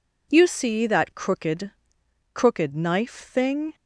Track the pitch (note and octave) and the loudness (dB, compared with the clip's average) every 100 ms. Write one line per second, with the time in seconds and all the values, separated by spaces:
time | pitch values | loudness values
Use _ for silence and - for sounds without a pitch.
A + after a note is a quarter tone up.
0 | _ _ _ D4+ F4 - B3 A3 A3+ F#3 | _ _ _ 4 4 2 -4 -2 0 2
1 | - - - F#3 D#3+ D#3+ G3+ _ _ _ | 0 -4 -4 -2 -2 -6 -8 _ _ _
2 | _ _ _ - A#3+ - D3+ D3 E3+ F3+ | _ _ _ 2 2 2 -4 -2 0 0
3 | A#3+ - - B3+ B3+ C#4+ D#4 - | -2 -10 -6 -2 -2 -2 -6 -10